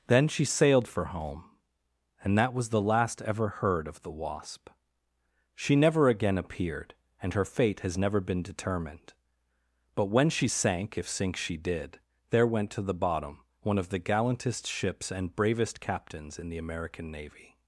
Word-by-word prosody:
Then 125 +5 +7
she 155 -1 +1
sailed 135 -4 +6
for 90 - -4
home, 80 -1 -9 0.7
and 100 +1 +2
that 125 +4 +4
was 125 -3 -2
the 110 -2 +2
last 115 +2 +2
ever 110 0 -1
heard 90 -6 -1
of 75 - -13
the - - -10
Wasp. - - -9 0.9
She 145 - +2
never 155 -1 +7
again 105 -4 +2
appeared, 90 -1 -6 0.3
and 90 -2 -4
her 95 -2 +2
fate 100 0 +1
has 95 -2 -4
never 100 +2 +2
been 90 -2 -3
determined. 85 -3 -7 0.8
But 105 - +2
when 125 +10 +5
she 150 -4 +2
sank, 105 -4 +1
if 85 - -5
sink 95 -3 -2
she 85 - -3
did, 85 +1 -5 0.3
there 115 0 +6
went 110 -2 -1
to 110 -4 -5
the 95 -1 -2
bottom 75 -5 -3 0.2
one 105 -1 0
of 90 -2 -2
the 95 - -2
gallantest 115 +5 0
ships - - -3
and 95 -2 -5
bravest 110 +1 0
captains 75 0 -7
in 85 0 -9
the 85 - -8
American 80 0 -8
navy. 75 -1 -15
100 Hz, 175 wpm, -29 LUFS, 85-115 Hz, 0.9 s, Then